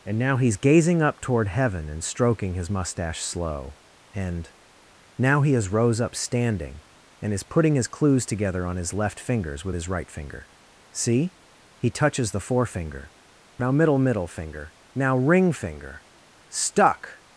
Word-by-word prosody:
And 105 +2 -4
now 130 +3 +2
he's 120 -5 +2
gazing 165 - +5
up 150 -1 +1
toward 115 -4 0
heaven 100 - -2
and 80 +2 -10
stroking 105 -7 0
his 90 -2 -6
mustache 85 -4 -4
slow, 75 -5 -6 0.4
and" 90 -4 -7 0.7
"Now 140 +4 +4
he 145 -1 +4
has 110 -7 0
rose 115 +2 +2
up 115 - -3
standing, 105 - -2 0.4
and 105 - -3
is 100 -1 -3
putting 160 +2 +3
his 120 -6 +1
clues 135 -6 +2
together 95 -4 -3
on 90 0 -5
his 90 0 -5
left 105 +1 -3
fingers 85 - -4
with 95 -2 -6
his 85 -1 -6
right 90 -4 -5
finger. 70 -4 -14 0.4
See? 130 +10 0 0.5
he 120 - +1
touches 140 -6 0
the 100 - -4
forefinger 95 - -3 0.5
now 125 +1 0
middle 145 0 +4
middle 125 -9 +1
finger 80 -3 -12 0.2
now 130 0 +2
ring 175 +7 +5
finger" 75 - -11 0.4
"Stuck!" - - +2
105 Hz, 160 wpm, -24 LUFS, 85-130 Hz, 0.7 s, gazing